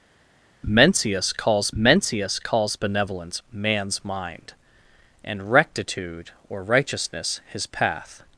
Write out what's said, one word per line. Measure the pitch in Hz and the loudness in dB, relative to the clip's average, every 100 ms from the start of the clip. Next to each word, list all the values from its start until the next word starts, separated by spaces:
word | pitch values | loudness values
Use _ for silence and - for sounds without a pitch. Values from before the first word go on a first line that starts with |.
| _ _ _ _ _ _ - | _ _ _ _ _ _ 0
Mencius | 107 156 - 110 95 - - | 6 6 6 -2 -2 -4 -2
calls | - 104 101 107 | 2 2 0 2
mencius | 113 180 - 110 98 - | 6 6 2 -4 -4 -6
calls | - 117 107 | 0 0 0
Benevolence | - 107 101 98 92 85 - _ | -2 -2 0 -2 -4 -8 -12 _
man's | 101 107 107 98 - | -4 0 0 0 -6
mind, | 101 95 90 82 - - _ _ _ _ _ _ | -6 -6 -6 -10 -18 -20 _ _ _ _ _ _
and | - 104 98 | -10 -8 4
Rectitude | 131 165 - 101 - 90 85 85 - _ | 4 4 -4 -6 -6 -8 -10 -14 -20 _
or | 101 | -10
Righteousness | 92 123 143 98 - 85 - - - | 2 2 2 -6 -6 -6 -8 -8 -10
his | 104 - | -10 -10
path. | - 110 78 - - - | -2 -2 -2 -12 -20 -20